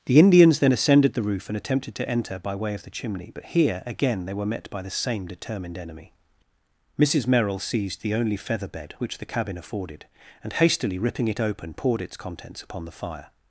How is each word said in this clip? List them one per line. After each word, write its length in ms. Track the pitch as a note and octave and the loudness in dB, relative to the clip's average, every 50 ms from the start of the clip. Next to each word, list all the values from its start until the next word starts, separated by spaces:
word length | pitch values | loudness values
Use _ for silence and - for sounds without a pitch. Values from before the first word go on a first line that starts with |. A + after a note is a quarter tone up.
| _ | _
The 100 | - B2+ | 8 8
Indians 420 | D3 F3+ G3+ F3+ F3+ E3+ E3 D3+ - | 8 10 10 10 10 10 8 8 6
then 120 | D3 C3 | 4 4
ascended 420 | B2+ B2 - - C#3+ C#3+ C#3 C3+ - | 4 2 4 6 6 6 6 6 2
the 80 | C3 | 0
roof 260 | G#2 G#2 G2+ F#2+ - | -2 -2 -2 -4 -4
and 100 | - G#2+ | -6 -8
attempted 360 | G#2 - - C3 C3+ - - G2+ | -6 -2 -2 -2 -2 -2 -6 -8
to 140 | - B2 A#2+ | -8 -6 -2
enter 300 | B2 A#2 A2+ - F#2+ F#2 | -2 -2 -2 -4 -8 -6
by 160 | - G2+ G2 | -6 -6 -4
way 180 | G2 A2 G#2+ G#2 | -4 -4 -4 -4
of 100 | F#2+ - | -6 -10
the 60 | F#2+ | -12
chimney, 420 | - - - A#2 G2+ F2+ F2 - - | -12 -10 -8 -6 -6 -8 -10 -12 -14
but 120 | - - | -16 -16
here, 380 | - - E3+ D#3+ A#2 F#2 F#2 - | -2 2 2 2 2 0 -4 -6
again, 400 | A#2+ G#2 - C#3+ C3 A2 F#2+ F2+ | -10 -4 -2 0 0 0 -2 -4
they 80 | F#2 G2 | -4 -4
were 140 | G2+ G#2 | -2 -2
met 200 | G#2 A2+ - - - | -2 -4 -4 -8 -10
by 100 | - G2 | -10 -8
the 80 | F#2 F#2+ | -8 -8
same 380 | - - - C3 A#2 G#2 F#2 | -8 -6 -4 -4 -4 -4 -6
determined 500 | E2+ F2+ - - - A2 G2 F#2 F2 E2+ | -10 -12 -12 -10 -8 -8 -8 -8 -8 -10
enemy. 340 | F2+ F2 D#2+ D#2+ D#2+ D2+ - _ _ _ _ _ _ _ _ _ _ _ _ _ _ _ _ _ | -10 -10 -10 -12 -14 -18 -20 _ _ _ _ _ _ _ _ _ _ _ _ _ _ _ _ _
Missus 300 | - D3 D3 - D3 A2 | 2 2 4 4 0 2
Merrill 320 | A#2+ B2+ A#2+ A2 G2+ G2 F#2+ | 2 2 2 2 0 -2 -6
seized 420 | - - - A2 G2+ F#2+ - - | -6 -4 -2 -2 -2 -2 -6 -6
the 140 | - G#2+ G#2 | -4 -2 0
only 220 | A2+ A#2+ A2 G#2 | 0 0 0 -2
feather 300 | F#2+ - - A#2 G#2+ G#2 | -4 -4 -6 -4 -4 -4
bed 280 | F2+ - E2 D2+ D2 - | -8 -8 -12 -12 -14 -8
which 220 | - B2 A2 - - | -8 -8 -8 -6 -10
the 80 | G#2+ | -10
cabin 300 | - - A#2+ G#2+ G2+ F2+ | -6 -4 -4 -4 -4 -6
afforded, 480 | F2 - - - G2+ F#2+ E2 D2+ - - _ _ _ - - - _ - | -10 -10 -8 -8 -8 -8 -8 -12 -16 -18 _ _ _ -20 -20 -20 _ -12
and 100 | A2 - | -8 0
hastily 440 | - E3 E3+ - - - G#2 F#2 | 2 2 2 2 0 -2 -2 -2
ripping 300 | F#2 G#2 B2 - - B2 | 0 -2 -2 0 0 -2
it 120 | A2 G#2+ - | -2 0 0
open, 340 | A2+ G#2+ G2+ - - E2 E2 | -2 -2 -4 -6 -10 -12 -10
poured 260 | - - C3 A#2 G#2+ | -2 0 0 0 0
its 160 | F#2+ E2+ - | -4 -8 -10
contents 460 | - - F2+ F2 - - F2 F2+ - - | -12 -10 -10 -10 -10 -14 -16 -16 -16 -14
upon 220 | _ - F#2+ E2 | _ -10 -10 -10
the 60 | E2 | -10
fire. 400 | - - - F2 E2 D2 D2 - _ _ _ _ | -10 -10 -8 -8 -8 -10 -14 -18 _ _ _ _